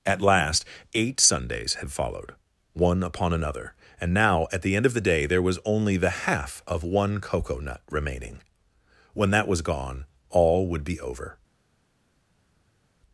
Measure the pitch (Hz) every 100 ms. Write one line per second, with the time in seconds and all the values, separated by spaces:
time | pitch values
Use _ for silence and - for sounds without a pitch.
0 | - 95 101 95 78 78 - - - 113
1 | 113 135 - 73 60 57 57 - 65 -
2 | 62 50 - - _ _ _ - 87 90
3 | 90 - 87 85 76 60 - _ - -
4 | 87 95 110 85 80 92 95 98 127 120
5 | 92 80 73 90 90 92 107 107 104 92
6 | 90 - - 120 73 - - 85 85 98
7 | 101 104 - 90 - 65 71 60 - 78
8 | 73 62 55 62 _ _ _ _ _ _
9 | _ - 101 104 104 87 82 73 65 65
10 | 67 _ _ 90 85 87 92 82 73 85
11 | 64 62 - - _ _ _ _ _ _
12 | _ _ _ _ _ _ _ _ _ _
13 | _